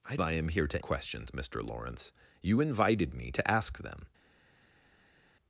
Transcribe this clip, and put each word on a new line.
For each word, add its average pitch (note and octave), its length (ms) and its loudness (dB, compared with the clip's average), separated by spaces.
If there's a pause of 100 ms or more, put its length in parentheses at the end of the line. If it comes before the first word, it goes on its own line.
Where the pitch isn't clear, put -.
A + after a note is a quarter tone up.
"I - 160 -4
I E2 140 2
am D#2+ 160 2
here E2 180 2
to - 160 -2
questions, - 560 -4
Mister A#1+ 300 -6
Lawrence. A1+ 480 -8 (300)
You G#2+ 180 4
invited G#2+ 540 4
me A#1+ 180 -6
to - 200 2
ask A2 280 2
them." - 300 -12 (1400)